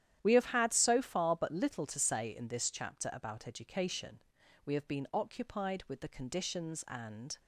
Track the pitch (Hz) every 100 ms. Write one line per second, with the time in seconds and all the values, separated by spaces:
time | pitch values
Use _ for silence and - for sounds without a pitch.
0 | _ _ 202 240 - 247 233 - - 247
1 | - 190 165 165 - 160 277 - 143 143
2 | - 120 113 104 117 120 - - 120 -
3 | 107 - 110 110 - - 117 - 180 -
4 | 123 117 _ _ _ - - 143 - 143
5 | 135 196 214 - 233 208 196 190 - 135
6 | 147 - 127 180 185 180 165 160 - 123
7 | 113 107 139 -